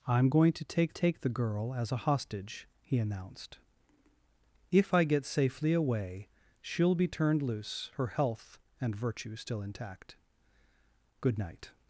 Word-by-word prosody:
"I'm 125 +2 +5
going 160 +4 +7
to 160 - -8
take 170 0 0
take 175 -2 0
the 130 - 0
girl 115 0 -2
as 120 -4 -3
a 130 - 0
hostage," 115 -7 -3 0.2
he 135 - 0
announced. 100 -5 -6 1.1
"If 195 0 +5
I 175 - +8
get 150 -3 +1
safely 145 +3 +1
away, 105 - -1 0.3
she'll 175 +2 +2
be 180 0 +3
turned 155 -2 +1
loose, 110 -5 -4
her 130 -4 -1
health 120 -4 -3 0.2
and 115 -5 -2
virtue 115 0 -5
still 115 -2 -6
intact. 100 -1 -11 1.1
Good 125 -5 +1
night." 95 -7 -8
125 Hz, 145 wpm, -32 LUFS, 110-155 Hz, 1.1 s, I